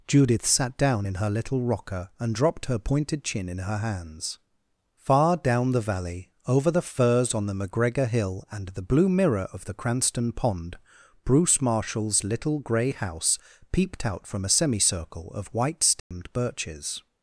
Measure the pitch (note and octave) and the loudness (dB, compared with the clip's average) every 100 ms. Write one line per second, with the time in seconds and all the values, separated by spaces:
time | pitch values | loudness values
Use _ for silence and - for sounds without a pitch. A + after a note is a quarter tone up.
0 | - C#3 C3 A2+ - - B2+ - C#3 A2 | 4 4 6 2 2 0 0 0 2 2
1 | G2 F#2 G#2+ G#2+ - C3+ B2 G#2+ - F#2 | -2 -2 -2 -2 -2 -2 0 -2 -4 -8
2 | F2+ _ A#2+ A2 D#3 - - A#2+ - C#3 | -8 _ -4 2 0 0 -4 -2 0 0
3 | D3+ D3+ - A2+ F2+ F2+ F#2+ G#2+ A2 F#2+ | 0 -4 -4 -6 -6 -6 -4 -4 -2 -4
4 | E2 D#2 - - _ _ _ _ _ _ | -8 -10 -10 -12 _ _ _ _ _ _
5 | - C3+ D#3+ F3+ C3 A#2+ B2+ B2+ G#2+ F#2 | 2 4 4 2 2 2 2 0 0 -4
6 | F2 F2 - _ - C3+ D3+ E3 - - | -4 -8 -12 _ 2 2 4 0 -2 2
7 | A#2+ A#2+ B2+ A2 G#2 G2 G2 A2+ A#2+ A#2+ | 4 4 2 -2 -2 -4 -4 0 0 2
8 | B2+ A#2 G2 F#2+ - G#2 F#2 F#2+ F#2 B2+ | 0 2 0 -4 -10 -10 -8 -10 2 4
9 | F#3+ F#3 F#3 G#2 F#2 G2+ - - A#2+ B2 | 4 4 4 2 -2 -8 -10 -6 -2 0
10 | - - A#2 - A#2+ F2+ E2+ - _ - | 0 0 -4 0 -2 -2 -8 -12 _ -20
11 | - _ - C3+ F3 - B2+ A2+ G2+ A2+ | -20 _ 2 4 6 4 2 0 -2 -4
12 | G#2+ G2+ G2 A#2 D#3 D3+ - A2+ B2+ - | -2 -2 -2 -2 -2 -4 0 0 0 -2
13 | G2 E2 - - - - - - F#3 - | -6 -4 -2 -2 -6 -20 -2 0 0 -2
14 | A2+ F2+ - G2+ F#2+ - D#3+ G#2+ - F#2 | -4 -4 -6 -6 0 2 2 2 0 0
15 | D#2+ E2 F#2 G#2 F#2+ A2 C3 E3 - - | -8 -12 -10 -10 -6 -2 -2 0 0 0
16 | _ F2+ - B2 B2 - - D2+ - - | _ -12 -6 -4 -4 -6 -10 -10 -10 -12
17 | _ _ | _ _